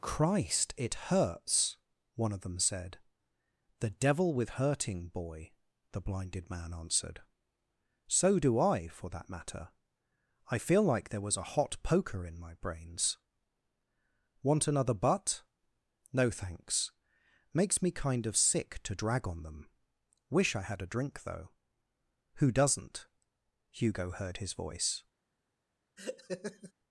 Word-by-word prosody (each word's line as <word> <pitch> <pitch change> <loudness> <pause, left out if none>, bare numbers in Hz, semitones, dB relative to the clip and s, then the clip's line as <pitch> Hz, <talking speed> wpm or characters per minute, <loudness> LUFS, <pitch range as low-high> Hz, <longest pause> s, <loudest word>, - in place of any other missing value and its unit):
"Christ, 165 +4 +2
it - - -3
hurts," - - +2 0.4
one 115 -2 -1
of 100 -2 -7
them 90 -2 -9
said. 90 0 +1 0.8
"The 115 - -2
devil 145 - +3
with 120 -5 -2
hurting, 110 -11 -1
boy," 85 -2 -11 0.4
the 100 - -7
blinded 95 -2 -8
man 85 -2 -9
answered. 85 -1 -1 0.9
"So 185 +2 +6
do 130 -7 +3
I, 85 -8 +3
for 85 - -12
that - - -12
matter. - - -11 0.8
I - - -1
feel 190 +5 +4
like 190 - +2
there 105 -3 -5
was 105 0 +1
a - - -9
hot 145 -2 +1
poker 155 - 0
in 85 0 -13
my 85 -1 -15
brains." 85 -1 -2 1.2
"Want 150 +2 +3
another 135 -4 +2
butt?" 100 - +1 0.7
"No, 130 -2 +4
thanks. 100 -7 -2 0.6
Makes 190 +5 +3
me 180 -1 +2
kind 130 -7 -2
of 110 - -4
sick - - +5
to - - -6
drag 115 +2 -1
on 85 -3 -7
them. 75 -2 -15 0.6
Wish 185 +5 +4
I 110 - -4
had 100 -1 -7
a - - -7
drink, 125 +9 -5
though." - - -10 0.9
"Who 145 -4 +4
doesn't?" 135 +3 +2 0.6
Hugo 95 -6 -2
heard 95 -1 -8
his 95 -4 -6
voice. - - -2
105 Hz, 130 wpm, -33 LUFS, 90-140 Hz, 1.2 s, So